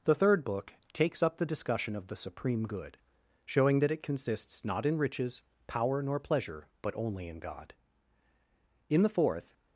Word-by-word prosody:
The 155 - +5
third 195 +1 +5
book 100 -3 -5 0.2
takes 160 +2 +2
up 165 0 +3
the 170 - 0
discussion 120 -8 -1
of 100 -3 -9
the - - -8
Supreme 110 +4 -2
Good, - - -9 0.5
showing 140 0 +5
that 145 +1 +3
it 155 0 -3
consists 120 -8 0
not 95 -4 -2
in 150 +2 +2
riches, 130 -4 -2 0.2
power, 125 +4 0
nor 140 +1 -1
pleasure, 85 - -3
but - - -4
only 100 -6 -5
in 85 -1 -11
God. 80 - -12 1.2
In 155 +5 +6
the 215 - +5
fourth 215 - 0
135 Hz, 170 wpm, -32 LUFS, 110-155 Hz, 1.2 s, In